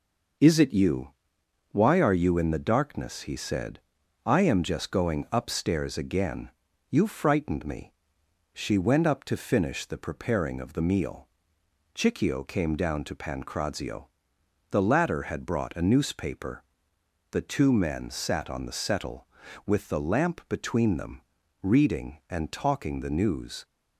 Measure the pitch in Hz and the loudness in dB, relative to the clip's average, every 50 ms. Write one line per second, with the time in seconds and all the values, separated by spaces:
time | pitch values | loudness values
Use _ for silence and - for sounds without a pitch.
0 | _ _ _ _ _ _ _ _ 135 160 160 160 151 - - 95 98 85 67 64 | _ _ _ _ _ _ _ _ 8 8 10 8 4 4 6 4 4 4 2 0
1 | 67 - _ _ _ _ _ _ _ _ _ _ _ _ - 101 107 123 165 190 | -4 -12 _ _ _ _ _ _ _ _ _ _ _ _ 2 4 4 6 6 4
2 | 165 113 95 85 87 90 87 85 82 82 80 76 71 - 110 127 147 - - - | 4 4 4 4 4 2 2 2 2 0 0 0 0 0 0 0 0 -2 -6 -8
3 | 64 - - - - - 67 64 - - - 67 58 53 - - _ _ _ _ | -8 -8 -10 -12 -10 -8 -8 -8 -6 -6 -6 -6 -6 -8 -12 -16 _ _ _ _
4 | _ _ _ _ _ 107 127 175 202 170 113 90 82 - 82 71 - - - 98 | _ _ _ _ _ 0 2 4 4 4 4 2 2 0 -2 -4 -4 -2 0 0
5 | 87 85 78 73 69 _ - 117 - - - - - 107 87 76 71 67 - 80 | 2 2 0 -2 -2 _ -4 -4 -4 -4 -8 -4 -2 -2 -2 -2 -2 -4 -6 -8
6 | 73 67 - 90 98 80 62 65 62 - _ _ _ _ _ _ _ _ - 135 | -6 -2 -2 -2 -2 -2 -4 -8 -12 -14 _ _ _ _ _ _ _ _ 2 2
7 | 208 214 - - - 156 143 151 151 - 78 67 - 73 64 - - - _ _ | 2 2 -2 -2 0 2 2 2 0 -2 -4 -4 -4 -6 -8 -8 -12 -18 _ _
8 | _ _ _ _ _ _ _ _ _ _ _ - - - 107 98 87 110 131 156 | _ _ _ _ _ _ _ _ _ _ _ -12 -2 0 0 2 4 4 4 4
9 | 170 160 139 - - - 120 - - - 131 117 82 67 64 - - _ - - | 4 2 0 -2 -4 -6 -6 -6 -2 0 2 2 2 0 -4 -8 -8 _ -10 -8
10 | - - 78 _ - - 117 101 82 67 65 65 64 64 - 85 82 87 98 98 | -8 -10 -10 _ -4 -2 0 0 0 -2 -4 -6 -8 -8 -4 -2 0 2 2 2
11 | 78 58 - - - _ _ _ _ _ _ _ _ _ _ _ _ _ _ - | 0 -2 -6 -12 -20 _ _ _ _ _ _ _ _ _ _ _ _ _ _ 0
12 | - 233 233 - - 82 65 67 69 - - 104 85 80 78 76 90 82 76 73 | 0 0 2 2 0 0 0 -2 -6 -6 -4 -2 0 0 0 0 0 -2 -2 -4
13 | 69 - 73 _ - 78 69 67 67 - - 87 76 76 67 - 71 58 53 53 | -6 -8 -10 _ -8 -8 -8 -8 -8 -6 -4 -4 -4 -4 -4 -8 -8 -8 -10 -12
14 | - _ _ _ _ _ _ _ _ _ _ _ _ _ - 107 95 104 135 165 | -14 _ _ _ _ _ _ _ _ _ _ _ _ _ 0 0 2 4 2 2
15 | 170 135 85 71 69 - 85 71 65 62 85 73 65 62 - 82 85 95 120 139 | 2 0 -2 -4 -4 -6 -8 -8 -4 -4 -4 -4 -4 -4 -2 0 4 4 4 4
16 | 143 - - - - 73 65 _ - 65 62 - _ _ _ _ _ _ _ _ | 2 0 -6 -6 -8 -8 -8 _ -10 -10 -10 -12 _ _ _ _ _ _ _ _
17 | _ _ _ _ _ _ - 87 85 - - - 143 139 127 107 90 78 67 64 | _ _ _ _ _ _ -4 -4 -4 -2 0 2 4 4 4 4 2 0 -2 -6
18 | 62 60 - - - - 104 78 - - 67 65 65 60 - - - - 107 90 | -8 -10 -8 -8 -4 -2 -2 -2 -4 -6 -6 -6 -6 -8 -8 -8 -4 -2 -2 -2
19 | - 64 60 - _ _ _ _ - - - - _ - 104 95 - - 92 76 | -4 -8 -10 -12 _ _ _ _ -20 -20 -20 -12 _ 0 0 0 0 -4 -4 -4
20 | 73 78 101 131 165 180 165 - - _ 104 - - - - 117 117 110 90 69 | -2 0 0 0 0 0 -4 -8 -8 _ -8 -6 -6 -2 0 2 2 2 2 0
21 | 50 57 62 - _ _ _ _ _ _ _ _ - 95 110 143 147 120 87 67 | -4 -10 -14 -16 _ _ _ _ _ _ _ _ 2 4 6 6 6 4 0 -4
22 | 62 62 73 - _ _ 90 85 78 73 - - - 143 143 - - 78 71 67 | -6 -10 -14 -16 _ _ -4 -4 -4 -4 -6 -4 -2 -2 -2 -2 -4 -6 -6 -4
23 | 64 69 71 82 104 110 80 64 60 60 - - - _ _ _ _ _ _ | -4 -2 0 0 0 0 0 -4 -6 -12 -14 -16 -16 _ _ _ _ _ _